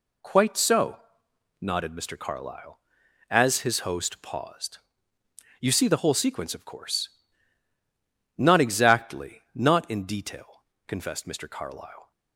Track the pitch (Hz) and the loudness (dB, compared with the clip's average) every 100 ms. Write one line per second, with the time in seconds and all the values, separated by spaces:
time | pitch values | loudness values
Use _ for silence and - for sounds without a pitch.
0 | _ _ - 190 214 - - 226 87 - | _ _ 2 4 4 0 2 2 2 -4
1 | _ _ _ _ _ _ 92 90 82 82 | _ _ _ _ _ _ -2 -2 -4 -10
2 | - - - 69 65 - - - _ _ | -12 -8 -8 -8 -10 -12 -18 -20 _ _
3 | _ _ _ 110 131 - 127 - 95 87 | _ _ _ 4 4 2 -2 -4 -2 -4
4 | - - - - - - - - _ _ | -4 -8 -10 -10 -10 -12 -14 -14 _ _
5 | _ _ _ - _ _ 127 127 240 170 | _ _ _ -20 _ _ 0 2 2 4
6 | 160 135 262 254 82 - - 67 78 - | 2 2 0 -4 -8 -10 -14 -16 -8 -8
7 | - _ _ _ _ _ _ _ _ _ | -8 _ _ _ _ _ _ _ _ _
8 | _ _ _ - 143 180 123 101 117 117 | _ _ _ 0 4 6 4 4 6 6
9 | - 71 69 - _ - 127 170 - 107 | 2 -12 -12 -16 _ 0 2 2 0 -8
10 | 92 104 - - - _ _ _ - 98 | -6 -8 -8 -16 -20 _ _ _ -10 -8
11 | 87 78 - 80 76 - 71 67 - - | -8 -10 -10 -12 -12 -12 -12 -12 -16 -20
12 | - _ _ | -20 _ _